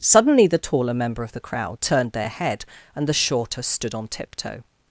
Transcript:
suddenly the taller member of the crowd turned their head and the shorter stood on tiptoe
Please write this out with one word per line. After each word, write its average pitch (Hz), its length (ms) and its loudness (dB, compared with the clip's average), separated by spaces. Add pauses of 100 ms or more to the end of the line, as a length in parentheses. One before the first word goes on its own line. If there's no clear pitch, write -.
suddenly 240 440 6
the 165 100 2
taller 123 380 0
member 120 260 -4
of 113 100 -10
the - 80 -12
crowd 113 400 -8
turned 123 320 0
their 110 160 -4
head 113 380 -6 (300)
and 147 120 -2
the 151 60 0
shorter 127 480 -2
stood - 320 -6
on 110 140 -8
tiptoe - 560 -12 (280)